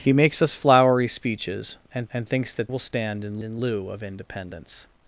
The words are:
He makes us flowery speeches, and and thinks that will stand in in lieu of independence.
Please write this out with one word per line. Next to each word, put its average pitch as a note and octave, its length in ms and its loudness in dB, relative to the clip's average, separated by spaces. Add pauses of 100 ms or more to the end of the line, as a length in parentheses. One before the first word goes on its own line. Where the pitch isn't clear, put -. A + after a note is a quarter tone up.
He C3+ 120 4
makes D3 280 4
us - 140 4
flowery B2+ 520 6
speeches, G#2+ 680 -4 (160)
and A#2+ 180 -6
and A#2 160 -6
thinks C3 240 -2
that A#2 200 -6
will B2+ 140 -6
stand G#2+ 440 -4
in G#2 200 -8
in A2 180 -8
lieu A2 280 -2
of G2+ 140 -10
independence. F#2+ 800 -12 (240)